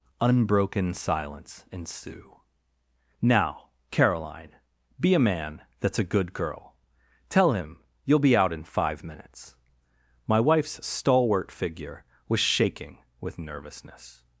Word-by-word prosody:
Unbroken 105 -6 +2
silence 75 -4 -6
ensue. 85 -3 -12 0.8
"Now, 120 -3 +2 0.2
Caroline, 80 -1 0 0.4
be 180 +2 +4
a 175 - +4
man 80 - -1 0.2
that's - - -2
a - - +2
good 95 -3 -2
girl! - - -7 0.5
Tell 185 -6 +5
him 85 -5 -7 0.2
you'll 150 +2 +5
be 140 -3 +5
out 95 -6 +3
in 80 -1 -9
five 85 - -3
minutes." 80 -5 -16 0.7
My 110 - +3
wife's 155 +4 +1
stalwart 120 -8 +2
figure 80 -3 -8 0.2
was - - +1
shaking - - 0 0.2
with - - -9
nervousness. 70 -5 -14
95 Hz, 115 wpm, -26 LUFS, 80-125 Hz, 0.8 s, Tell